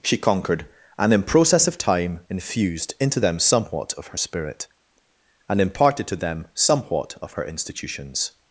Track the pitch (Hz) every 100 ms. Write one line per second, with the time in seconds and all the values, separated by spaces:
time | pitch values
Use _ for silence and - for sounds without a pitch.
0 | - 120 - 98 - 82 - _ _ -
1 | 107 107 98 156 165 170 175 - - 90
2 | 87 85 - 92 - 117 98 82 - -
3 | 135 135 101 82 - 123 - 76 - -
4 | - - - 87 76 - - _ _ _
5 | _ _ _ _ - 101 95 - 143 139
6 | 104 87 85 80 82 - - 147 - 78
7 | - - - - 78 82 - - 73 -
8 | 69 67 - _ _